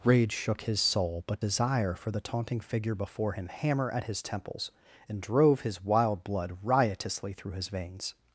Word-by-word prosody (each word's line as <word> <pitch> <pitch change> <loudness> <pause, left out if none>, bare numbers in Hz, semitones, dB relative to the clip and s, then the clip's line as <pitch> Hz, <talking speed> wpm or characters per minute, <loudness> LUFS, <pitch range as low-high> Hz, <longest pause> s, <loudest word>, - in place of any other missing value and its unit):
Rage 120 -3 +6
shook 110 0 -1
his 110 -3 0
soul, 85 -1 +3
but 105 0 -4
desire 110 -2 +1
for 110 - -6
the 105 -1 -3
taunting 115 +1 -3
figure 110 0 -2
before 100 +1 -3
him 90 -1 -7
hammer 135 +2 0
at 120 0 -2
his 105 -5 -4
temples - - -6 0.4
and 105 -2 -6
drove 140 +6 +6
his 100 -6 -4
wild 105 -2 +3
blood 90 -3 -4
riotously 110 -5 +2
through 100 +1 -10
his 95 +1 -4
veins. 95 -1 -6
105 Hz, 180 wpm, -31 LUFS, 95-115 Hz, 0.4 s, Rage